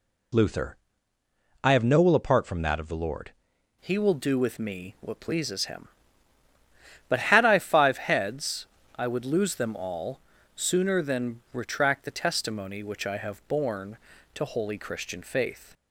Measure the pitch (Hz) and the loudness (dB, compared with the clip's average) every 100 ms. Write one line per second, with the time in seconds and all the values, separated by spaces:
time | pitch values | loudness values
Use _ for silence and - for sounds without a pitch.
0 | _ _ _ 117 104 - 62 - _ _ | _ _ _ 2 2 0 -6 -10 _ _
1 | _ _ _ _ _ _ 135 135 117 147 | _ _ _ _ _ _ 2 4 6 6
2 | 180 147 - 127 - 87 78 78 80 82 | 6 4 4 2 2 -2 0 -2 -4 -4
3 | 82 53 - _ _ _ _ _ - 196 | -4 -4 -10 _ _ _ _ _ -4 0
4 | 208 147 139 135 123 - 107 92 90 - | 2 2 0 2 0 -2 -8 -8 -12 -12
5 | - 110 - 165 127 95 - 50 50 _ | -12 -10 -4 -4 -4 -4 -6 -8 -16 _
6 | _ _ _ _ _ _ _ _ - - | _ _ _ _ _ _ _ _ -20 -20
7 | _ 127 - 208 233 196 - 160 139 127 | _ -2 6 6 8 4 4 6 6 2
8 | - 147 101 135 - - - _ _ - | 0 0 0 -6 -8 -8 -12 _ _ -6
9 | 123 123 127 160 196 - 113 101 92 85 | -4 -2 0 2 2 0 -4 -4 -6 -4
10 | 95 127 _ _ _ - - 180 190 190 | -6 -8 _ _ _ -6 0 2 2 0
11 | 143 127 123 117 _ 127 110 - 143 139 | 0 -2 -2 -6 _ -8 -6 0 2 2
12 | - - 170 - - 107 95 101 104 101 | -6 -4 -2 -2 -4 -6 -8 -8 -8 -6
13 | - 104 107 101 _ 147 135 101 98 110 | -4 -4 -6 -10 _ -4 -2 -4 -8 -14
14 | - - _ - 147 120 104 104 - 90 | -20 -20 _ -8 -4 -4 -4 -6 -8 -8
15 | - 90 - 135 120 - - _ _ | -8 -10 -4 -2 -2 -6 -20 _ _